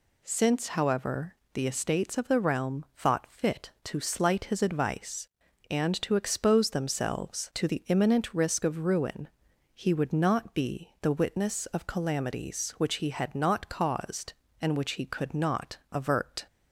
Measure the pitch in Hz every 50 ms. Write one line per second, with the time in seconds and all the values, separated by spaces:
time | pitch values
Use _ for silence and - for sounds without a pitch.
0 | _ _ _ _ _ - - - 220 233 240 247 - - - 165 151 143 131 131
1 | - 131 127 131 160 180 _ _ _ _ _ - 131 131 131 - - - 156 175
2 | 190 - - - 240 - 269 247 202 160 139 131 131 131 135 139 156 _ _ -
3 | - 139 123 - - _ - - - 214 - - - - _ _ _ - - 151
4 | - - - - 175 175 185 190 - - 208 190 208 185 175 147 135 98 65 -
5 | - - - - - _ _ _ _ _ _ _ _ _ - 147 151 165 185 -
6 | - - 214 202 - - - - - 214 220 226 220 - - 143 135 135 - -
7 | 117 - - - - - - - - - _ - - 160 - - _ - 180 190
8 | 202 220 233 240 220 - - 170 160 160 - - - 160 156 165 160 175 190 175
9 | 139 - - - 147 - _ _ _ _ _ _ _ _ _ - - 190 170 151
10 | 151 139 - 156 165 185 214 233 - - _ 156 135 120 - - 165 _ _ _
11 | - 156 143 147 165 - _ 185 202 208 - - - - - 165 - - - 180
12 | 170 165 151 143 135 127 - 120 - 135 - - - - - - 160 147 - -
13 | 160 147 139 - 131 143 - 139 147 170 208 - - _ - - 175 151 131 -
14 | - - - - - - - _ _ _ _ _ - 156 151 143 135 - - -
15 | 131 - - - 139 131 - 151 156 160 131 - - _ - - _ _ - 139
16 | 135 143 143 117 - - _ - - _ _ _ _ _